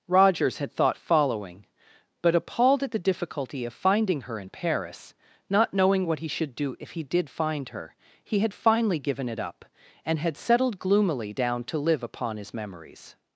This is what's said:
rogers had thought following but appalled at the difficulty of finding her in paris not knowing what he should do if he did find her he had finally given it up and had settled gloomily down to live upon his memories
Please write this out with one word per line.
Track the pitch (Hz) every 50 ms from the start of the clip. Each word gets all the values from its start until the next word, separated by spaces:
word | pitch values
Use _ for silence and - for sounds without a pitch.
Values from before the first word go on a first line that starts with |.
| _
rogers | - 180 185 196 196 180 - 156 131 -
had | - 147 127
thought | _ - 151 131 113
following | - _ - 170 156 147 135 117 107 101 90 87 98 104 _ _ _ _ _ _ _ _ _ _ _ -
but | 170 160
appalled | 170 - - - - 247 254 277 254
at | 277 240
the | -
difficulty | 202 165 190 175 - 180 - - 151 135 - - 131 117
of | 117 -
finding | - - 190 196 220 220 190 170 143
her | 117 - 117 104
in | 98 95
paris | - - - 170 151 110 90 85 - - - - _ _ _ _ _ _ _
not | _ 196 202 220 - -
knowing | 196 190 190 196 190 185
what | 170 160
he | 131 160
should | 151 - - 160 143 120
do | - 147 139 - _
if | 135 - -
he | 165 151
did | - - 180 165 135
find | - - 160 156 156 147 135 -
her | - 101 80 - _ _ _ _ _ _ _
he | - 220 196
had | 208 214
finally | - - - 226 220 233 233 214 185
given | 147 123 143 127 123 131 123
it | 113 107
up | 101 90 - _ - _ _ _ - - _ _ _
and | 156 165
had | 151 156 170 151
settled | - - - 233 240 262 254 208 180
gloomily | - 185 196 208 208 185 147 123 110 104 104
down | - 123 123 123 120 117
to | - -
live | 151 143 165 160 127
upon | 117 113 - - 127 117 110
his | 107 104 -
memories | - 113 107 101 92 85 80 73 - - - - - _ _ _ _